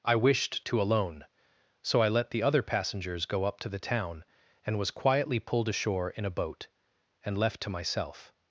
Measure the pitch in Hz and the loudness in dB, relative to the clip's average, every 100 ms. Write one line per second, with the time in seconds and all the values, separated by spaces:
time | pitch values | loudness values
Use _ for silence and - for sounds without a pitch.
0 | - 117 127 131 - - - 117 101 110 | 2 4 6 4 -2 -6 -2 0 2 2
1 | 92 76 - _ _ _ _ _ - 127 | 0 -6 -18 _ _ _ _ _ 0 4
2 | 107 113 123 117 120 147 - 107 92 104 | 4 2 0 0 2 2 2 -2 -2 -6
3 | 90 87 - 98 95 - 107 95 - 120 | -6 -6 -2 0 0 -2 -8 -6 -2 -2
4 | 90 82 - _ _ _ - 107 98 - | -2 -8 -14 _ _ _ -4 -2 -2 2
5 | 135 135 143 120 - 123 113 - 110 95 | 2 4 2 -2 0 0 0 -2 -2 -2
6 | 90 - 101 90 82 - - _ _ _ | -2 -4 -4 -2 -4 -6 -16 _ _ _
7 | _ _ 104 101 113 - 110 90 87 - | _ _ -6 0 0 -2 -6 -6 -4 -4
8 | 78 - - _ _ | -6 -10 -20 _ _